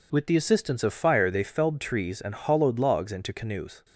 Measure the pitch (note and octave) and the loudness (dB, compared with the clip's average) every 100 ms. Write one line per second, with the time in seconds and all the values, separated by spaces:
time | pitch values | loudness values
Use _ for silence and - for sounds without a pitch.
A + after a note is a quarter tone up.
0 | _ D3 D3 E3+ - A3 - B2 G#2+ - | _ -2 2 0 4 2 2 -2 -2 0
1 | E3 B2+ F#2 F#2+ G2+ - D#3+ D3 - A#2 | 2 4 4 2 -2 0 0 -2 -4 -2
2 | F2 F#2 - G#2 - D#3 D3 A#2 C3+ F#2 | -2 -6 -10 -6 0 2 2 2 2 0
3 | F#2+ F#2+ - - A2+ G2 D2+ - _ | -2 -8 -8 -8 -6 -6 -8 -14 _